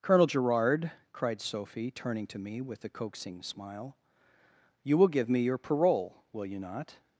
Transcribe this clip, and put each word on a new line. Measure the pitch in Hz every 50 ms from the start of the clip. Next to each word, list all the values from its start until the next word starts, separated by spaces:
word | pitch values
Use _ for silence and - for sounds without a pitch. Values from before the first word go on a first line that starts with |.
"Colonel | - - 190 180 175
Gerard," | 139 - 139 127 123 120 117 113 120 143 165 165 160 - - _ _ -
cried | - 127 120 113 101
Sophie, | - - - 104 101 - - 113 113 131
turning | _ - - 123 113 110 104
to | - - 104
me | 95 104 107 120
with | 131 131 110 -
the | - 104
coaxing | _ - 117 104 - - - 98 90 90
smile, | 87 - - 98 98 101 101 104 117 135 135 _ _ _ _ _ _ _ _ _ _ _ _ _ _ _ _ _
"you | _ 135 147
will | 165 196 185
give | 147 135 117 113
me | 123 123
your | 120 123 131
parole, | 123 - - 156 147 170 185 156 104 90 90 - _ _ _
will | - 110 101
you | 95 101 98
not?" | 95 90 95 127 156 - - _ _ _ _